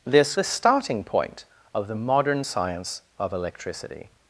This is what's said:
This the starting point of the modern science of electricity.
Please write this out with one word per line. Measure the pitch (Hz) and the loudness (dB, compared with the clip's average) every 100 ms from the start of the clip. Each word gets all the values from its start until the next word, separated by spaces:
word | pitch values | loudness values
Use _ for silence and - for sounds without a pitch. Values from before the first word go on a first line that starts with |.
This | - 143 143 | 6 6 6
the | - | 0
starting | 190 - 226 269 - 117 | -2 2 4 4 0 -4
point | 95 90 - - - _ _ | 0 0 -2 -10 -20 _ _
of | 107 101 | -6 -4
the | 110 | -6
modern | 120 139 143 143 | 0 2 2 -2
science | 135 - 90 87 92 - _ - | -2 -2 -2 -4 -8 -12 _ -6
of | 98 | -4
electricity. | 92 87 - 95 82 - 80 80 _ | -2 -6 -6 -10 -10 -12 -14 -18 _